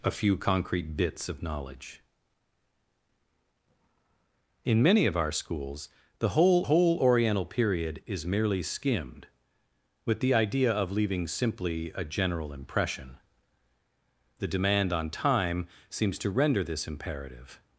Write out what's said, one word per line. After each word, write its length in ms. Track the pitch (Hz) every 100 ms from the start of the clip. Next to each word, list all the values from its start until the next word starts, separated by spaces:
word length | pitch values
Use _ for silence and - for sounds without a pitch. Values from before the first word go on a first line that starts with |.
A 60 | -
Few 260 | - 104
Concrete 600 | 95 - 92 87 90 78 76
Bits 320 | 85 - -
of 140 | 76
Knowledge. 580 | 85 76 67 65 - - _ _ _ _ _ _ _ _ _ _ _ _ _ _ _ _ _ _ _ _ _ _ _ _ _ _
In 160 | 131 113
many 240 | 143 220
of 100 | 120
our 160 | 82 78
schools 580 | - - 80 69 73 - _ _ _
the 120 | 107
whole 340 | 110 185 180
whole 360 | - 160 175 165
Oriental 460 | 127 120 113 104
period 560 | 90 - 110 90 82 78
is 200 | - 92
merely 360 | 85 101 110 95
skimmed, 680 | 80 - 139 107 65 60 - _ _ _ _ _ _ _
with 140 | - 107
the 140 | 127
idea 360 | 120 107 135 123
of 220 | 104 92
leaving 340 | 101 104 92 82
simply 640 | - 120 - 90 82 82
a 80 | -
general 480 | 78 - 92 85 76
impression. 640 | 69 69 110 87 - 64 64 _ _ _ _ _ _ _ _ _ _ _ _
The 80 | 95
demand 420 | 90 98 101 95
on 180 | 85 80
time 600 | - 143 123 90 87 87 - _
seems 300 | - 104 87
to 100 | 104
render 360 | 101 151 110
this 200 | 85 78
imperative. 760 | - 73 - 71 69 62 65 - _